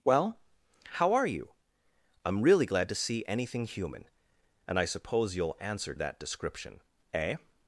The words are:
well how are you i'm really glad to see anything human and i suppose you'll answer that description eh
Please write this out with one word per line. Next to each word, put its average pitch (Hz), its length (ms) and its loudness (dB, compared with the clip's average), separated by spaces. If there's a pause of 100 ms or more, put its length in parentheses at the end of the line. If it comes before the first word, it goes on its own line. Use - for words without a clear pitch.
well 156 360 4 (540)
how 180 200 2
are 254 140 2
you 98 220 -4 (760)
i'm 98 160 2
really 160 240 6
glad 92 240 0
to 104 60 -6
see 117 320 -2
anything 120 380 -4
human 90 400 -6 (640)
and 92 120 0
i 90 60 4
suppose 110 500 -2
you'll 85 240 -2
answer 101 380 -6
that 73 220 -6
description - 640 -10 (340)
eh 82 220 -2 (300)